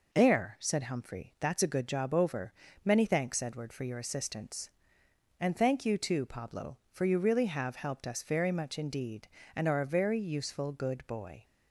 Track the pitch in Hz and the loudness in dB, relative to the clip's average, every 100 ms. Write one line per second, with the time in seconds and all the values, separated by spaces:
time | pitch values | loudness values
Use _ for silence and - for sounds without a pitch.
0 | _ 175 254 147 101 - - 156 123 123 | _ 6 6 6 0 -6 -2 -2 -2 -8
1 | - 92 - _ 147 175 170 139 127 139 | -6 -12 -12 _ -4 0 0 0 0 -4
2 | 131 160 175 110 92 _ - - 196 214 | 0 2 2 0 -8 _ -20 -6 2 4
3 | 220 165 123 - 120 120 117 - 131 120 | 4 2 0 -4 -4 -6 -12 -8 -6 -6
4 | 117 139 - 107 - - - _ _ _ | -6 -6 -6 -8 -10 -12 -12 _ _ _
5 | _ _ _ _ 180 170 233 269 226 202 | _ _ _ _ -2 4 4 4 2 0
6 | - 165 127 123 117 98 - 123 _ - | 2 0 0 -8 -10 -8 -10 -12 _ -2
7 | 185 180 202 226 233 147 127 127 147 135 | 2 4 4 4 2 0 -4 -4 -6 -4
8 | 123 120 - 156 180 175 151 - 151 139 | -6 -8 -2 0 2 0 -4 -4 -4 -4
9 | 120 107 - - - - 160 143 139 175 | -6 -8 -16 -20 -12 -2 0 2 2 2
10 | 196 226 196 147 - - 143 139 131 127 | 2 0 -2 -4 -4 -6 -6 -2 -4 -4
11 | - 113 92 82 _ _ _ | -6 -8 -8 -14 _ _ _